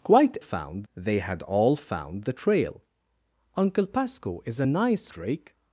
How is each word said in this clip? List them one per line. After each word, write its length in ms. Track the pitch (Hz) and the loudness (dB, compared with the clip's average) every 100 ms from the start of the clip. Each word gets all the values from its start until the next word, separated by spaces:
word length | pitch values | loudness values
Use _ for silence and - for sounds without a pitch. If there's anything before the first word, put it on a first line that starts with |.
Quite 340 | - 226 294 - | 6 6 6 0
found 480 | - 87 73 90 101 | -8 -8 -6 -10 -12
they 240 | - 92 104 | -8 -2 -2
had 240 | 92 87 | -2 -8
all 340 | 85 98 117 147 | -2 2 4 2
found 480 | - 87 73 95 | -2 -8 -6 -8
the 80 | 104 | -6
trail. 500 | 123 - 202 87 - _ _ _ _ _ _ _ - | -2 2 2 0 -6 _ _ _ _ _ _ _ 0
"Uncle 300 | 196 190 190 | 2 2 0
Pasco 540 | 254 254 - - 87 | -2 -4 -6 -8 -6
is 160 | - 120 | -8 -2
a 60 | |
nice 480 | 135 160 247 214 - | 0 2 2 0 -4
Drake. 460 | - 208 156 - _ _ | -8 -6 -6 -8 _ _